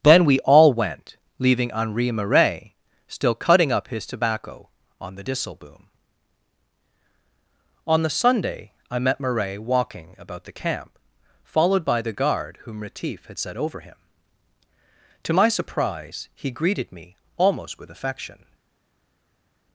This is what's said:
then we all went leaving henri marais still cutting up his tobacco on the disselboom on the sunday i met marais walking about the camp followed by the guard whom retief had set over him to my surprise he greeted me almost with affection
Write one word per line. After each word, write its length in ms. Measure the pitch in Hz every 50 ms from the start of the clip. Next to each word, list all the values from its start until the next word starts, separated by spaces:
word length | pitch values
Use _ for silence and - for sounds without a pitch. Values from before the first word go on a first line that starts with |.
| -
then 220 | 151 160 180 175
we 140 | 147 135 131
all 340 | - - 139 151 160 151 123
went 440 | 110 107 85 71 - _ - - _ _ _ _
leaving 340 | _ 127 127 127 117 123 120
henri 400 | 107 110 113 110 104 117 123 123
marais 640 | 117 110 101 101 127 160 160 110 85 80 - - _ _ _ _ _ _ _
still 280 | _ - - - 123 117
cutting 380 | _ - - 170 170 170 139 123
up 160 | 104 - -
his 160 | 123 110 -
tobacco 640 | - - 110 117 113 110 110 - - 64 62 - _ _ _ _ _ _ _
on 140 | 92 92 95
the 80 | 95
disselboom 640 | 98 - 131 - - 101 82 _ - 73 71 - - _ _ _ _ _ _ _ _ _ _ _ _ _ _ _ _ _ _ _ _ _ _ _ _ _ _ _ _ _ _ _ _ _ _ _ _ _ _ _ _
on 160 | 165 160 160 160
the 60 | 156
sunday 640 | - - - 240 262 226 139 98 82 80 85 - _ _ _ _
i 80 | 123 123
met 220 | 127 131 131 -
marais 360 | 139 127 123 113 101 95 98
walking 580 | 104 110 117 123 127 123 _ - 90 80 82 90 -
about 260 | 92 - 90 85 _
the 80 | - -
camp 380 | - - 170 143 80 65 - _ _ _ _ _ _ _ _ _ _
followed 400 | _ _ - 156 165 185 196 185
by 200 | 160 143 123 117 110
the 100 | 113 104
guard 460 | - 131 147 123 87 76 - - - -
whom 180 | 120 110 107
retief 440 | 107 101 _ - - 151 107 - _
had 140 | - 101 -
set 180 | - 95 90
over 220 | 110 143 156 - 87
him 160 | 78 82 - _ _ _ _ _ _ _ _ _ _ _ _ _ _ _ _ _ _ _ _ _ _ _ _ _ _
to 100 | -
my 160 | 165 175 208 233
surprise 800 | - - - - - 156 135 107 85 80 76 73 - - - _ _
he 160 | _ - 135
greeted 420 | 123 - 151 185 202 160 117 _
me 240 | - 87 80 87 _ _ _ _ _
almost 420 | - 180 202 170 107 82 - - -
with 100 | 85 82
affection 600 | 87 - - 135 135 - - - - - - _ _ _ _ _ _ _ _ _ _ _ _ _ _ _ _ _ _ _ _ _ _ _ _ _